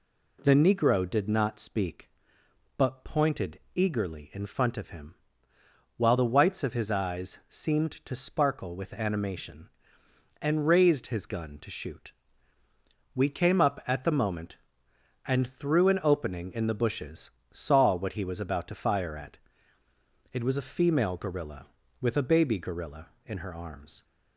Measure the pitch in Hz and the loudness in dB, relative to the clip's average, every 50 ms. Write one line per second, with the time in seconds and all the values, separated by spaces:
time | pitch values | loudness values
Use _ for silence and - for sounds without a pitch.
0 | _ _ _ _ _ _ _ _ - 143 139 139 151 185 202 175 160 135 110 95 | _ _ _ _ _ _ _ _ 2 4 6 6 6 6 4 4 4 4 4 4
1 | 92 90 113 107 98 101 107 110 107 107 - - - - _ 113 98 85 - - | 0 0 0 -2 0 2 2 2 2 0 -2 -6 -12 -6 _ -2 -2 -2 -4 -10
2 | - _ _ _ _ _ _ _ _ _ _ _ _ _ _ - 135 127 127 _ | -20 _ _ _ _ _ _ _ _ _ _ _ _ _ _ 0 0 0 0 _
3 | _ - - 151 151 151 143 - 131 - - - _ _ _ 180 185 185 147 120 | _ -6 0 0 2 2 2 -2 -4 -6 -6 -14 _ _ _ 0 0 2 2 -2
4 | 98 85 80 76 76 - - 98 101 - - - 127 120 117 - 90 - - 80 | -2 -2 -4 -10 -14 -12 -8 -8 -8 -6 -2 0 0 0 0 -4 -10 -8 -12 -14
5 | 73 78 - _ _ _ _ _ _ _ _ _ _ _ _ _ _ _ _ - | -14 -16 -18 _ _ _ _ _ _ _ _ _ _ _ _ _ _ _ _ 2
6 | 113 113 123 127 127 117 117 139 151 190 190 - - 123 - 120 110 98 110 98 | 4 4 4 4 2 4 4 4 4 4 2 -2 -6 -4 -2 -2 -2 0 0 -2
7 | 98 90 90 90 92 - - - _ _ - - - 160 151 151 160 160 - - | 0 -2 -4 -4 -6 -8 -10 -14 _ _ -8 -6 -2 0 0 0 0 -2 -6 -12
8 | _ - 127 - - - _ - 147 139 123 - - 90 87 92 95 - - 110 | _ -10 -8 -8 -8 -8 _ 0 0 0 0 -4 -10 -8 -8 -8 -8 -8 -6 -4
9 | 110 107 107 104 101 98 95 90 - - 78 82 85 - _ _ _ _ _ _ | -2 -2 0 0 -2 -2 -4 -6 -10 -14 -14 -18 -20 -20 _ _ _ _ _ _
10 | _ _ _ _ _ _ _ _ - 151 151 156 143 156 170 185 185 180 160 131 | _ _ _ _ _ _ _ _ -2 -2 0 0 4 4 6 6 6 6 4 2
11 | - - 123 104 - _ - 87 82 73 73 73 - - - - - 90 - - | -2 -4 -4 -6 -4 _ -8 -8 -8 -10 -12 -14 -14 -12 -12 -8 -8 -10 -10 -10
12 | _ - _ _ _ _ _ _ _ _ _ _ _ _ _ _ _ _ _ _ | _ -20 _ _ _ _ _ _ _ _ _ _ _ _ _ _ _ _ _ _
13 | _ _ _ 127 135 147 - - 175 175 185 190 160 139 - - - - 127 131 | _ _ _ 0 0 0 2 2 2 4 4 6 4 2 2 -2 -4 -4 -4 0
14 | - 170 151 143 113 98 90 82 82 - - _ _ _ _ _ _ _ _ _ | 0 0 2 2 2 0 -2 -4 -8 -12 -16 _ _ _ _ _ _ _ _ _
15 | _ _ _ _ _ - 131 127 131 127 - - - 143 151 170 185 190 190 190 | _ _ _ _ _ 0 0 0 0 -2 -6 -10 -2 2 2 4 4 4 2 4
16 | - 151 147 - - 107 90 87 87 92 - 117 113 110 113 104 117 110 - - | 4 4 4 4 2 -4 -4 -4 -6 -6 -4 -2 0 0 2 2 0 0 0 -2
17 | 82 76 78 - - - _ _ _ _ _ - - - 147 135 135 107 92 87 | -10 -10 -10 -12 -14 -14 _ _ _ _ _ -10 0 2 4 6 6 4 2 2
18 | 92 95 - 107 98 90 92 87 101 87 98 87 82 - 104 - - 120 104 98 | -2 -4 -4 -4 -4 -4 -4 -6 -4 -2 -2 -4 -2 -6 -14 -4 -2 0 0 0
19 | 90 82 76 73 73 73 - _ _ _ _ _ _ _ _ _ _ _ _ _ | -2 -4 -6 -10 -12 -14 -18 _ _ _ _ _ _ _ _ _ _ _ _ _
20 | _ _ _ _ _ _ - 127 117 127 131 139 131 - - - 175 175 160 143 | _ _ _ _ _ _ -8 -4 -2 -2 -2 -2 -6 -8 -2 2 2 4 4 2
21 | 110 92 90 87 - 101 90 92 80 76 73 73 - _ _ _ _ _ _ _ | 2 0 -2 -4 -6 -6 -6 -6 -8 -8 -10 -14 -16 _ _ _ _ _ _ _
22 | 127 120 - 147 135 131 165 165 160 135 110 92 - 92 85 85 85 76 73 78 | -4 -2 0 0 2 4 4 4 4 2 0 -2 -2 -6 -6 -6 -6 -8 -10 -14
23 | 82 _ _ _ _ - 110 92 82 95 85 85 85 82 73 71 73 - - - | -16 _ _ _ _ -10 -10 -8 -8 -10 -10 -10 -10 -10 -12 -12 -14 -16 -16 -16
24 | _ _ _ _ _ _ _ | _ _ _ _ _ _ _